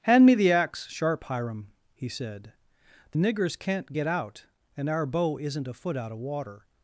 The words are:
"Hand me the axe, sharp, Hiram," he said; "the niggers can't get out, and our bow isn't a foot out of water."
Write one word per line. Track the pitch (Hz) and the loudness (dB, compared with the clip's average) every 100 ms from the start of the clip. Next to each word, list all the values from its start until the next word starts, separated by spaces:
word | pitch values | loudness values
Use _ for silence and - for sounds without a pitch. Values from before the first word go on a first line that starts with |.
"Hand | - 254 | 6 8
me | 254 | 10
the | 240 190 | 8 4
axe, | 175 165 - - | 4 0 -6 -14
sharp, | - 160 156 | -4 -2 -2
Hiram," | - 127 120 110 104 _ _ | -6 -6 -6 -8 -14 _ _
he | _ 123 | _ -12
said; | - 117 104 107 _ _ _ _ - _ | -8 -10 -12 -18 _ _ _ _ -20 _
"the | |
niggers | 151 196 214 175 - | 0 0 0 -4 -4
can't | - 190 - | -6 -6 -6
get | 151 147 | -6 -4
out, | 175 107 - _ _ _ - | -4 -6 -14 _ _ _ -8
and | 143 | -4
our | 156 143 | -2 -2
bow | 165 170 147 | -2 -2 -4
isn't | 147 143 127 | -6 -6 -8
a | |
foot | 120 180 135 | -8 -6 -6
out | 113 | -8
of | 110 | -10
water." | 131 147 120 104 _ _ | -8 -8 -10 -14 _ _